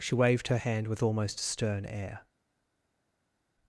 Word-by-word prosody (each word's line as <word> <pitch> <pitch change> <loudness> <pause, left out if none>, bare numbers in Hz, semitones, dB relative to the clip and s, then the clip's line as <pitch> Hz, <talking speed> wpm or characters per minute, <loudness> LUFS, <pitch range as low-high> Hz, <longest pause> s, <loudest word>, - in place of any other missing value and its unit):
She - - -1
waved 125 0 +4
her 125 -2 +3
hand 110 -2 -1
with 110 +1 -4
almost 110 -2 0
a - - -3
stern 105 -4 -1
air. 100 -3 -9
110 Hz, 145 wpm, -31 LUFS, 105-120 Hz, -, waved